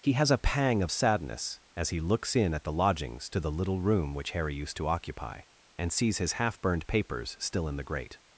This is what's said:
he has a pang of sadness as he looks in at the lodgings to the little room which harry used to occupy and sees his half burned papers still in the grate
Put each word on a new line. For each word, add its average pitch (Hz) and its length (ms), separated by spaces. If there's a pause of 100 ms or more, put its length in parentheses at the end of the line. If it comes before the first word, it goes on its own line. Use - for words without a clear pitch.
he 139 100
has 139 180
a 135 60
pang 127 440
of 85 100
sadness 85 680 (160)
as 85 140
he 85 100
looks 92 380
in 95 160
at 76 100
the 80 80
lodgings 78 600
to 95 100
the 76 100
little 92 300
room 87 340
which 71 160
harry 78 240
used 71 220
to 76 100
occupy - 540 (360)
and 85 140
sees 113 280
his 87 140
half 117 280
burned 87 260
papers 65 520
still 85 280
in 71 100
the 71 60
grate - 360 (180)